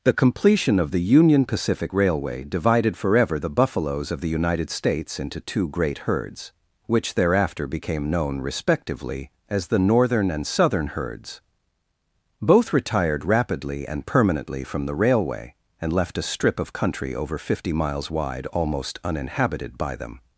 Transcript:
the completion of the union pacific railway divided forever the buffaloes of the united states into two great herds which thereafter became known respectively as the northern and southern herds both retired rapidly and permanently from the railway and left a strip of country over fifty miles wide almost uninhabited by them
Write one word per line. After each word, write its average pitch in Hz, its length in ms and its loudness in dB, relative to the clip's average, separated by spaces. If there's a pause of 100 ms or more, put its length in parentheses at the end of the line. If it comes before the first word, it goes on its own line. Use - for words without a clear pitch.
the - 100 4
completion 135 640 4
of 78 100 0
the 87 120 0
union 139 440 6
pacific - 480 -2
railway 71 540 0
divided 104 500 2
forever 101 420 2
the 76 120 -4
buffaloes 76 640 0
of 76 80 -6
the 85 80 -2
united 82 400 0
states 80 500 -4
into 71 220 -6
two 95 260 -2
great 73 400 -2
herds 65 460 -6 (340)
which 113 280 0
thereafter 90 520 2
became 76 420 -4
known 73 300 0
respectively 67 920 -4 (200)
as 98 180 -2
the 110 120 2
northern 110 520 4
and 76 160 -4
southern 110 400 2
herds 58 540 -10 (1000)
both 196 300 4
retired 85 540 0
rapidly 71 600 0
and 71 200 -6
permanently 76 580 2
from 71 220 -4
the 71 100 -4
railway 78 580 0 (280)
and 80 100 -2
left 87 260 -2
a 85 60 -4
strip - 380 0
of 78 100 -6
country 78 420 -4
over 71 240 -4
fifty - 360 -4
miles 73 360 -2
wide 69 440 -4
almost 76 500 -4
uninhabited 69 760 -4
by 67 200 -4
them 60 240 -12 (180)